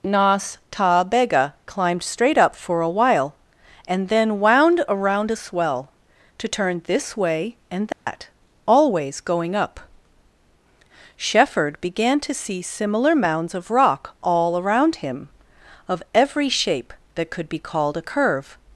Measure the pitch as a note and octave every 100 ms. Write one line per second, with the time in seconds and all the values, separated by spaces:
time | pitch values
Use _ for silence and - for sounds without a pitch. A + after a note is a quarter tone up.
0 | G3 G3+ G3 G3 - - _ - F#3+ F3
1 | F#3 A#3+ A#3+ C#3+ C#3 _ - - F3+ F3
2 | - - B3 D4+ E3+ - - E3+ E3 F#3+
3 | B3+ F#3 C#3 _ _ _ _ - - F#3
4 | F#3+ A3 A3 G#3 G#3 B3+ D#4+ F4 - G3
5 | G3 G3+ G#3+ A3+ - F3 E3 B2+ C3+ _
6 | _ _ _ - A3 - F#3 F3 - G#3+
7 | - - F3+ D#3+ G#3 - _ F3+ G#3+ -
8 | - - - _ _ _ - B3 D4+ F3+
9 | C#3 - - E3+ E3+ G3+ E3+ - - -
10 | _ _ _ _ _ _ _ _ _ -
11 | - _ - G#3+ - - D3 D3 F3+ F#3
12 | A#3 C#4+ - C#4 - F#3 F3 - G#3 G#3+
13 | C#4 E4 F3 D#3+ E3+ F#3 F3 A#3+ B3+ C3+
14 | - _ F3+ F3 E3+ F3 F#3+ A3+ D#4+ D#4+
15 | C#3 C3 D3 _ _ _ - - - F3+
16 | - G#3+ C#4 D4 C#4 - - C#3 - -
17 | _ - E3 - D#3+ D#3+ - D#3+ D3 D#3+
18 | - - C4 C3+ - - _